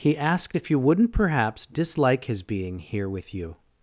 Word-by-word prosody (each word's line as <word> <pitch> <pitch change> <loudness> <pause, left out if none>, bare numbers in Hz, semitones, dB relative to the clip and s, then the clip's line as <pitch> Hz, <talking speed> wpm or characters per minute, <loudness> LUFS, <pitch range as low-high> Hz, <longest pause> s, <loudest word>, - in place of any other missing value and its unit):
"He 150 0 +3
asked 165 +4 0
if 170 - -3
you 150 - +4
wouldn't 170 - +4
perhaps 145 - 0
dislike 145 -6 +2
his 115 -7 -5
being 90 -1 -6
here 95 +5 -6
with 95 +1 -9
you." 85 -3 -9
130 Hz, 190 wpm, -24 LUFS, 95-160 Hz, -, you